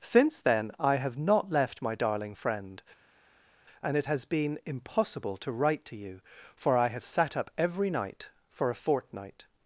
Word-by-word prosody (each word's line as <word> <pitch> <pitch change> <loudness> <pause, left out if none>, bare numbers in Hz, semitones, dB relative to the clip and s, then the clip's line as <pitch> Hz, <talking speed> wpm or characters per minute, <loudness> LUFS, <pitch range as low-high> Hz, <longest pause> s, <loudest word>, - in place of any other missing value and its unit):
Since 285 +7 +6
then 110 -1 +3
I 140 -3 +4
have 135 -1 -3
not 200 +4 +3
left 140 -3 +1
my 115 -2 -1
darling 105 -1 -1
friend, 95 -2 -5 1.0
and 140 +1 -1
it 145 -2 +1
has 145 -5 -1
been 150 0 -1
impossible 140 - -2
to 135 - -5
write 150 +5 +1
to 115 - -11
you, 95 -3 -12 0.3
for 125 - +3
I 120 0 +5
have 120 +1 -8
sat 165 -4 +1
up - - -2
every 175 +4 +1
night 100 - -5 0.2
for - - -1
a 120 - -4
fortnight. 125 -9 -3
135 Hz, 175 wpm, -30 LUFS, 110-155 Hz, 1.0 s, Since